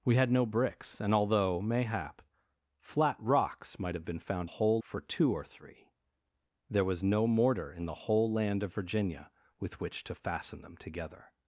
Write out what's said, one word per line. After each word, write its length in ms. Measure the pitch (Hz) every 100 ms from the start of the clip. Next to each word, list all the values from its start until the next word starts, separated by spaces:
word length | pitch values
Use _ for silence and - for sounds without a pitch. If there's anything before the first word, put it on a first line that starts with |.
We 120 | 127
had 160 | 120 127
no 160 | 127 117
bricks, 520 | 110 127 - - -
and 140 | 101
although, 480 | 107 101 107 95 90
mayhap, 600 | 107 120 117 110 73 - _ _ _ _ _ _
flat 380 | - 147 151 -
rocks 580 | 110 135 107 - - -
might 160 | 92
have 120 | 85
been 140 | 85 82
found 300 | - 92 87
whole 380 | - 110 92
for 220 | - -
two 300 | - - 151
or 120 | 85
three, 460 | 71 - 85 - _ _ _ _ _ _ _ _ _
there 160 | 101 95
was 180 | 87
no 240 | 98 104 113
mortar 440 | 113 123 110 73
in 120 | 85
the 100 | 85
whole 380 | 76 - 107 113
land 320 | 110 107 101
of 100 | 98
Virginia 560 | - 87 107 98 73 - _ _ _
with 220 | 95 -
which 200 | 85 -
to 100 | -
fasten 480 | 90 - 82 - -
them 160 | - 85
together. 560 | - 85 80 92 - _